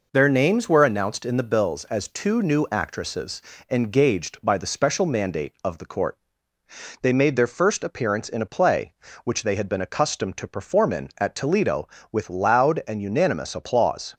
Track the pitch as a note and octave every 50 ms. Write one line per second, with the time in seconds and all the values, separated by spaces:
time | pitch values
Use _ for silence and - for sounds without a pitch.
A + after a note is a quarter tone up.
0 | _ _ - C3+ C#3 C#3+ C3+ B2+ C#3 E3 G#3 A#3+ A3+ - E3+ D3 D3 C3 G#2 G2+
1 | G2 G#2 A2 - - A#2+ B2 B2+ A#2+ A2+ A2+ A2 G#2 F2 D2+ - - - A#2 G#2
2 | - - _ - - G3+ A3 A#3+ G#3 D#3 D3 D3 D3+ - G#2+ G2+ E2 - - -
3 | E2+ - - F2+ - - - - _ - - - - _ C3 B2 A#2+ G#2 G2 C3+
4 | C#3+ C#3 G#2 F2 D#2 - - - - A2 G2+ F#2 F#2 - - - C3+ D3 - -
5 | G3 E3 B2+ G#2+ G2+ F#2 D#2+ D#2+ D2 - _ _ - F#2+ E2+ F2 - _ - G2+
6 | F2+ D2 - _ _ _ _ _ _ _ _ _ _ _ - - - - - _
7 | - B2+ B2 C3 C#3 D3+ C#3 A#2+ A#2+ A#2 - - F3 G3+ A3 - - - _ -
8 | B2 G#2+ G2+ G#2+ G#2 - - A2+ A2 - - - F3+ E3 G#2 C#2 G#1 - _ _
9 | - - - - _ - - - - G#2+ G2+ G2+ G#2 F#2 G2+ F#2+ F#2 - - -
10 | D3+ - - - A2 G2 F#2 - - - - G#2 - - - G3+ A3+ D#3 F#2 D2
11 | C#2 C#2 _ - G2+ G2 _ - C#3 C#3 F3+ G#3+ F3+ G#2 D2 D2 D2+ _ - -
12 | - _ - A2 - - F2 F#2 G2 G#2 A#2 B2 C3 D3+ D#3+ D#3+ - - A2 G#2
13 | G2+ G2 G#2 C#3+ F#3 E3 G#2+ D2+ C2 - - - _ - B2 A#2+ G#2+ D#2+ - -
14 | - - -